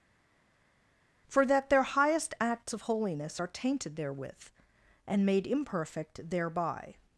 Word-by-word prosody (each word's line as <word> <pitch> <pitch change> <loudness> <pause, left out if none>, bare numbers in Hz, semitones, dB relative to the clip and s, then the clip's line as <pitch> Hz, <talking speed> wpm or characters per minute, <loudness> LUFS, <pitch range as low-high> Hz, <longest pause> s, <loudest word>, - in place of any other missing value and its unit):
For 275 0 +5
that 275 0 +3
their 270 -1 +8
highest 290 +4 +2
acts 235 +2 -1
of 225 - -7
holiness 180 -8 -3
are 175 - -2
tainted 255 - -3
therewith, 140 -4 -8 0.6
and 200 0 +2
made 195 -1 +3
imperfect 165 - -4
thereby. 170 -2 -3
200 Hz, 115 wpm, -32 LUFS, 165-270 Hz, 0.6 s, their